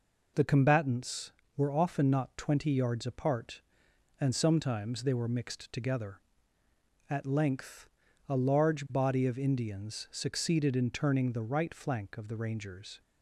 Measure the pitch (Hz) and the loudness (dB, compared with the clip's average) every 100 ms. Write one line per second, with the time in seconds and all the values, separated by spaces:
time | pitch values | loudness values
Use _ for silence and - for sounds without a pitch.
0 | _ _ _ - 139 143 131 151 139 123 | _ _ _ -2 4 6 8 6 4 -2
1 | - - - _ _ - 143 143 175 - | -4 -12 -12 _ _ -2 0 2 0 2
2 | 139 135 127 - - 143 156 131 123 117 | 4 2 0 -6 0 0 2 0 0 -2
3 | 120 - 160 120 - - _ _ _ _ | -6 -4 -2 -2 -4 -20 _ _ _ _
4 | _ _ 139 117 160 160 143 110 104 110 | _ _ -2 2 4 4 2 -4 -4 -4
5 | 131 123 117 120 - - - - 120 131 | -2 0 0 -2 -4 -14 -10 -6 -4 -4
6 | 104 95 _ _ _ _ _ _ _ _ | -6 -14 _ _ _ _ _ _ _ _
7 | _ 143 135 139 151 135 - - - _ | _ -6 0 2 2 0 -6 -20 -20 _
8 | _ _ - 135 127 143 160 156 139 131 | _ _ -4 0 4 4 4 0 -2 0
9 | 135 131 131 123 139 131 113 98 104 - | 2 2 0 0 0 0 -2 -6 -10 -10
10 | - - 135 - - 160 143 127 123 - | -12 -8 -6 -4 0 2 2 2 0 0
11 | 147 135 127 117 110 143 165 - - 120 | 0 2 0 -2 -4 -4 -4 -6 -6 -6
12 | 101 - 107 113 113 113 104 92 107 - | -6 -12 -10 -6 -4 -4 -8 -14 -16 -20
13 | _ _ | _ _